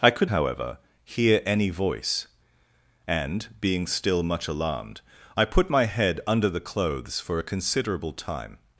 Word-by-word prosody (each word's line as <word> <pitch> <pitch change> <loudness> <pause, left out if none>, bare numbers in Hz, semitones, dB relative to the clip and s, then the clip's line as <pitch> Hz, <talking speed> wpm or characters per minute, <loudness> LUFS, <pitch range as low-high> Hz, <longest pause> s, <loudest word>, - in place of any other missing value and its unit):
I - - +12
could - - +1
however, 60 - -1 0.3
hear 115 - +4
any 100 -1 +3
voice; 95 +2 -1 0.8
and 85 +8 -1
being 90 -3 +1
still 90 -2 +1
much 85 0 -2
alarmed, 80 0 -4 0.3
I 110 - +6
put 180 +11 +2
my 135 -4 +6
head 100 -6 +1
under 110 -1 +3
the 90 -2 -4
clothes - - -3
for 85 -2 -3
a 80 - -4
considerable 95 - -1
time. - - -8
95 Hz, 150 wpm, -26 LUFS, 85-110 Hz, 0.8 s, I